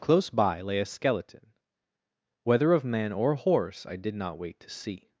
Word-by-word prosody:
Close 170 +5 +4
by 95 -5 +2
lay 100 +1 -2
a 100 - 0
skeleton, 100 - -3 0.9
whether 120 +8 +5
of 165 -5 +4
man 110 -4 -2
or 115 +9 +1
horse, 140 - 0
I 90 - -9
did 105 +3 -6
not 90 -4 -7
wait 85 -1 -10
to - - -22
see. - - -10
105 Hz, 185 wpm, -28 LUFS, 95-140 Hz, 0.9 s, whether